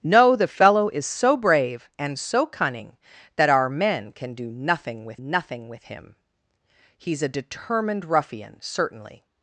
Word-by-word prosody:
"No; 240 +10 +7
the - - +1
fellow 210 +2 +5
is 145 -6 -6
so 265 +4 +2
brave 140 - +1
and 145 -1 -6
so 245 - 0
cunning 310 - -5 0.4
that 155 -2 +4
our 130 -2 +4
men 155 - -2
can 125 -1 -12
do 120 -1 -10
nothing 120 -3 -4
with 115 +2 -15
nothing 130 -4 -5
with 115 0 -17
him." - - -17 0.8
"He's 160 -3 -6
a 150 - 0
determined 205 - -5
ruffian, 140 -10 -3
certainly. - - -6
150 Hz, 155 wpm, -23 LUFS, 125-205 Hz, 0.8 s, No